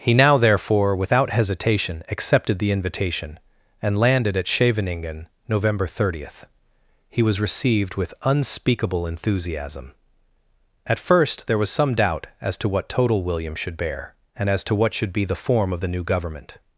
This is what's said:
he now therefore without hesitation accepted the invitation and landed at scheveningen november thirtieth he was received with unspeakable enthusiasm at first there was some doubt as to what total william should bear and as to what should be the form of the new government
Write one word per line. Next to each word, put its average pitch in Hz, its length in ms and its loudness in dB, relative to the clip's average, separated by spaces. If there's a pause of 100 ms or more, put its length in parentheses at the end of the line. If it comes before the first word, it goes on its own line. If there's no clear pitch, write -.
he 120 140 4
now 139 240 6
therefore 104 560 4
without 120 340 2
hesitation 98 800 -2
accepted - 480 0
the 101 140 0
invitation 90 680 -4 (460)
and 104 160 0
landed 120 360 2
at 92 120 0
scheveningen 87 800 -2 (200)
november 107 380 0
thirtieth 82 640 -4 (640)
he - 100 -2
was 110 180 2
received 104 580 0
with 95 260 -4
unspeakable 120 840 0
enthusiasm 80 880 -4 (920)
at 117 100 0
first - 480 2
there 110 140 0
was 104 100 2
some 143 240 2
doubt 95 320 0 (160)
as 101 160 -4
to - 120 -2
what 95 200 -2
total 117 340 0
william 82 300 -4
should 80 240 -8
bear 73 380 -6 (200)
and 101 140 -2
as 98 140 0
to - 120 0
what 107 200 0
should 98 180 -4
be 104 100 -2
the 92 120 -2
form 107 360 0
of 90 120 -4
the 92 80 -4
new 90 160 -4
government 82 540 -4 (200)